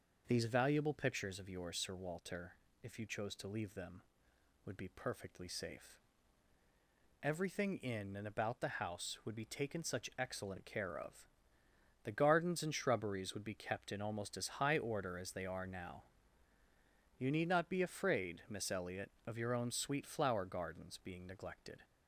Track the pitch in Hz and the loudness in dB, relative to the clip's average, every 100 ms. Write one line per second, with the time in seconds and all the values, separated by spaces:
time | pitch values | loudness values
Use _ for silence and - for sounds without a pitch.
0 | _ _ - 123 113 123 135 147 151 143 | _ _ 4 4 6 4 6 4 2 2
1 | 131 - 101 95 98 90 87 - - 92 | 0 0 -4 -4 -6 -4 -4 -2 -4 -4
2 | 92 82 - 87 87 - _ _ 110 - | -4 -6 -6 -6 -8 -16 _ _ -12 -8
3 | 107 - 101 - 98 110 104 - 90 90 | -6 -4 -4 -4 -4 -4 -4 -6 -8 -12
4 | - _ _ _ _ _ - 98 92 - | -18 _ _ _ _ _ -10 -8 -8 -4
5 | 127 113 - - 90 - 87 69 - - | -4 -4 -8 -10 -8 -6 -6 -10 -16 -20
6 | _ _ _ _ _ _ _ _ _ _ | _ _ _ _ _ _ _ _ _ _
7 | _ _ 143 156 190 - 202 185 127 113 | _ _ -2 0 0 0 0 0 -2 -2
8 | 98 98 104 107 110 123 151 - 92 - | -2 -4 -2 2 2 2 -2 0 -2 -2
9 | - - - 113 110 - 143 165 160 127 | -6 -4 -6 -6 -8 -2 -2 -2 -2 -2
10 | - - 127 - 98 90 - 113 92 73 | -4 -4 -4 -2 -4 -6 -4 -2 -2 -2
11 | - - - _ _ _ _ _ - _ | -6 -10 -20 _ _ _ _ _ -20 _
12 | - 107 147 165 175 170 156 143 - 113 | -6 6 8 10 6 0 0 2 4 4
13 | 110 98 95 107 104 104 - 107 - 101 | 4 0 -2 -4 -6 -8 -2 -4 -2 -2
14 | 104 107 101 - - - 139 156 117 107 | 0 0 -2 -4 -6 2 4 4 2 0
15 | 92 90 92 95 95 92 92 92 87 101 | 0 -4 -6 -4 -2 -2 -4 -6 -8 -10
16 | - _ _ _ _ _ _ _ _ _ | -18 _ _ _ _ _ _ _ _ _
17 | _ - 131 156 165 180 165 185 180 - | _ -2 2 2 4 4 4 0 0 2
18 | 190 127 90 85 - 98 - 95 90 92 | 4 4 2 -6 -8 -4 0 0 0 -4
19 | 98 - - 113 117 123 120 - - 143 | -6 -8 -8 -2 0 2 2 -2 0 -2
20 | - - 143 110 92 90 82 87 - - | -2 2 4 4 2 -2 -2 -6 -12 -10
21 | 95 90 90 95 90 - - 78 - _ | -8 -8 -8 -8 -8 -8 -14 -14 -18 _